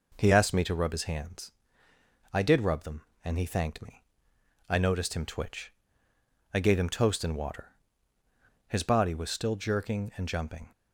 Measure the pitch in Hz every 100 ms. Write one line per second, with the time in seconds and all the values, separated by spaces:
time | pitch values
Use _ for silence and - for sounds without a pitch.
0 | _ - 104 101 101 92 87 85 82 82
1 | - 80 73 90 - _ _ _ _ _
2 | _ _ _ 95 98 151 101 78 - 78
3 | _ _ 85 85 87 95 80 - - -
4 | _ _ _ _ _ _ - 90 95 90
5 | 87 87 78 - - - - _ _ _
6 | _ _ _ _ _ 101 98 92 87 -
7 | 117 95 85 76 73 - - _ _ _
8 | _ _ _ _ _ _ _ 101 85 117
9 | 92 80 82 - 113 104 107 104 - 104
10 | 101 - 87 85 80 - - _ _